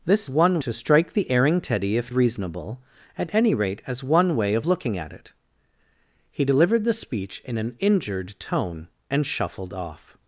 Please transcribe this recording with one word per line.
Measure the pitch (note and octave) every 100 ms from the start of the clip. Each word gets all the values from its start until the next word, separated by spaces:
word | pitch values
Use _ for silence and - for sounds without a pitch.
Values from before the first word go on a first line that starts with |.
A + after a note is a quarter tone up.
This | - F#3 -
one | C#3 F3 F3
to | B2+
strike | A2 - - F3
the | - -
erring | B2+ C#3 F3
Teddy, | - G#2+ G2+ A2
if | A#2
reasonable, | B2 B2 G#2+ F2+ E2+ D#2+ B2 _ _ - -
at | F3
any | G#3+ A#3+
rate | B2 G2 G#2 -
as | B2+
one | C3 D#3+ F#3
way | C#3 G2+
of | A2 D3
looking | F3+ B2+ F#2+
at | D#2
it. | - - _ _ _ _ _ _ _ _ _ _
He | -
delivered | C3+ C3+ F3 A3+
the | G#3+
speech | - - A2 G2 - -
in | A2+
an | A2+ A#2+
injured | G3+ G3+ G#2+ F#2+ F#2 -
tone | - E3 F#2+ E2 E2 _ _
and | C#3 C#3+
shuffled | - F#2 - F#2
off. | F#2+ E2 D2+ - _